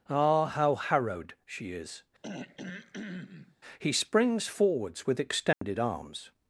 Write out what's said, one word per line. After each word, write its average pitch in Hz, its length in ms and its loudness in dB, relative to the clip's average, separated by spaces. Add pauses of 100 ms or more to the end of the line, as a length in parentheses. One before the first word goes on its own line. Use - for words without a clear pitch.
Ah, 151 380 4
how 147 260 2
harrowed 110 640 0 (100)
she 95 280 -10
is! 82 280 -10 (1800)
He - 140 0
springs 226 560 2
forwards 131 580 2
with 131 140 2
extended - 580 0
arms. 82 540 -4 (180)